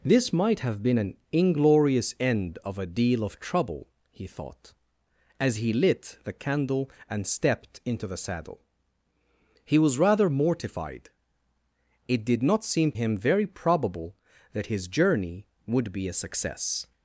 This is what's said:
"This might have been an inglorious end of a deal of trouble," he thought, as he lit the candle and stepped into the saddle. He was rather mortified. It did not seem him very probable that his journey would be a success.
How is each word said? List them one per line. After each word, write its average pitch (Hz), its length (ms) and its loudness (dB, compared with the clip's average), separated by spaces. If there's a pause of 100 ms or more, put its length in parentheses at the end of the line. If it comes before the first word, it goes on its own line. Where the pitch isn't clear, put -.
"This 233 300 4
might 196 280 0
have 110 200 -4
been 120 160 2
an 101 180 -2 (160)
inglorious 151 880 4
end 107 460 0
of 98 140 -6
a 95 80 -6
deal 117 360 2
of 101 160 -8
trouble," 104 480 -4 (220)
he - 160 -12
thought, - 480 -14 (680)
as 131 160 0
he 113 160 -2
lit 147 520 0
the 101 80 -8
candle 135 560 -2 (220)
and 104 160 -4
stepped - 580 -2
into 113 220 -4
the 92 100 -8
saddle. 80 440 -10 (1040)
He 143 120 2
was 151 220 4
rather 202 300 4
mortified. 135 840 -2 (960)
It 117 180 -2
did 120 180 2
not 208 220 2
seem 160 280 0
him 110 240 -2
very 160 300 0
probable 104 680 -2 (380)
that 107 120 -4
his 95 220 -4
journey 101 580 0 (220)
would 117 240 0
be 95 160 -4
a 87 60 -6
success. - 720 -4 (200)